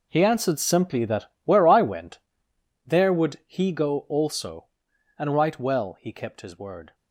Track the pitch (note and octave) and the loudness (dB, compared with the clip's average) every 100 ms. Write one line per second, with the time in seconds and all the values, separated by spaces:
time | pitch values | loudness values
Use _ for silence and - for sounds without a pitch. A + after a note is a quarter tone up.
0 | _ D#3 G3 A#3 - D3+ - F3 F3+ B2+ | _ 2 2 2 -2 -2 0 0 0 -2
1 | A2 G#2+ - _ - G3+ E3 G#3+ C#3+ E2+ | -2 -4 -6 _ 0 4 6 6 4 -4
2 | E2 - _ _ _ _ _ _ - E3 | -12 -20 _ _ _ _ _ _ -2 2
3 | F#3+ F3 D#3+ - _ - F#3 D#3 D3 C#3+ | 2 2 0 -4 _ -4 -4 -2 -2 -2
4 | - D3 D3+ - F#2+ E2 _ _ _ _ | -4 -2 -2 -6 -10 -14 _ _ _ _
5 | _ _ D3 C#3+ D#3 - C3 C3+ G2 - | _ _ -4 0 0 -2 -2 -2 -4 -10
6 | A2+ - A2+ - G2 F2 G2 F2+ D#2+ _ | -16 -12 -14 -14 -18 -14 -14 -14 -18 _
7 | _ | _